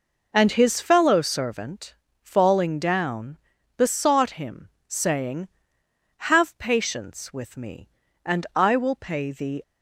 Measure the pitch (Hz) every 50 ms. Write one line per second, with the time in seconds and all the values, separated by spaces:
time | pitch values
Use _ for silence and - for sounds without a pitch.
0 | _ _ _ _ _ _ - 214 214 208 - 233 247 240 - - - - 339 349
1 | 339 302 214 170 156 - - - 131 120 110 - 104 127 180 - - - _ _
2 | _ _ _ _ _ - - 202 185 190 196 190 180 165 160 151 156 170 180 190
3 | 175 143 117 110 110 131 156 _ _ _ _ _ _ _ _ - 247 247 - -
4 | - 302 277 277 262 - - - - 117 - - - - _ _ _ _ - -
5 | - 185 151 139 131 123 131 160 190 - _ _ _ _ _ _ _ _ _ _
6 | _ _ _ _ - - 311 330 339 - _ _ - 220 247 233 220 - - 127
7 | 101 95 - - - - - 135 123 - - 131 123 107 87 82 92 _ _ _
8 | _ _ _ _ _ 170 175 175 165 - _ 156 185 202 240 262 247 262 269 _
9 | - - - 143 143 139 139 - 143 139 139 143 - _ _ _